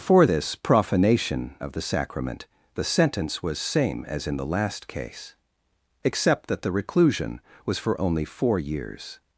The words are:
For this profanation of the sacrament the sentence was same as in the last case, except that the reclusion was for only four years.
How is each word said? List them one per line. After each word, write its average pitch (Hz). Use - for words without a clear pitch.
For 185
this 85
profanation 95
of 69
the 82
sacrament 69
the -
sentence -
was 78
same 90
as 76
in 69
the 67
last 95
case, -
except -
that -
the 98
reclusion 98
was 104
for -
only 85
four 107
years. 69